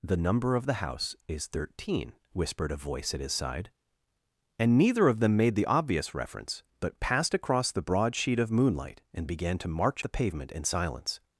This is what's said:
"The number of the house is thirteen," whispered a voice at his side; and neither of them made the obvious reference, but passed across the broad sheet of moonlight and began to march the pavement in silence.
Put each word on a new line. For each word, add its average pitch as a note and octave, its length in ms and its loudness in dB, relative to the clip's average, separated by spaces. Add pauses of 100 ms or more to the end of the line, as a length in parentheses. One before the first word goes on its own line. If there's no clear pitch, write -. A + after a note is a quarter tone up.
"The F2+ 140 0
number A#2 380 2
of B2 100 -2
the C3+ 100 0
house D2 400 -6 (120)
is D#2 200 -6
thirteen," - 640 -6 (200)
whispered D#2+ 380 -4
a D2 40 -2
voice C#2+ 380 -6
at C#2+ 60 -6
his C2+ 140 -6
side; C#2+ 360 -6 (880)
and A#2 200 4
neither A3 300 6
of A2+ 120 4
them G#2+ 180 6
made A2+ 180 4
the G2+ 100 2
obvious A#2+ 500 0
reference, - 480 -8 (160)
but - 200 -4
passed - 340 0
across C3 380 0
the F#2+ 100 -2
broad G2+ 340 2
sheet B2 240 0
of A2+ 120 0
moonlight A2 500 2 (120)
and E2 140 -4
began E2+ 320 -2
to - 80 -6
march E2+ 360 0
the - 60 -6
pavement F2+ 440 -2
in D2+ 120 -8
silence. E2 560 -4 (200)